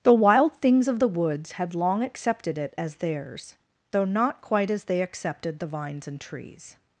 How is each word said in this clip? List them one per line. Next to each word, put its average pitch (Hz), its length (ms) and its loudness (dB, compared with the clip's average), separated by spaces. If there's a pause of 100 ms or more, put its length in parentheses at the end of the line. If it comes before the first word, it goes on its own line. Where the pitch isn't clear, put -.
The 247 100 8
wild 233 440 6
things 254 300 4
of 247 120 -2
the 226 80 4
woods 165 460 -2
had 180 220 -6
long 185 280 0
accepted 220 540 -4
it 143 200 -6
as 165 180 -8
theirs, 147 600 -8 (360)
though 196 140 0
not 214 360 0
quite 202 300 0
as 208 140 -4
they 180 160 0
accepted 180 580 -6
the 170 80 -6
vines 147 400 -8
and 143 120 -10
trees. - 580 -16 (240)